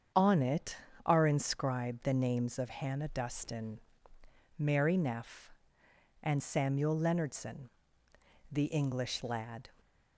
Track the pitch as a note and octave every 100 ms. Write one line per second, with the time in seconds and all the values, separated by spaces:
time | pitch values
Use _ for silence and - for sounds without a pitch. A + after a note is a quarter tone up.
0 | _ - G3 F#3 B2+ D3+ - - - -
1 | - E3 D#3 D3 - - C3+ B2+ B2 A#2+
2 | - C3 B2+ B2 A#2+ - B2 - C#3 C3+
3 | D3+ - A#2+ - - A#2 A2 G#2+ _ _
4 | - - - - _ - D3 C#3+ D3+ F#3
5 | C#3+ A#2 - - - - _ _ _ _
6 | _ _ D#3 C#3+ - D3 C3+ C#3 D3+ D#3+
7 | E3 E3+ D3+ - A#2 A#2 B2+ _ _ _
8 | _ - - - - C#3+ C#3+ D3 C#3 B2+
9 | B2 - A#2+ A2+ A#2 A#2 - - _ _
10 | _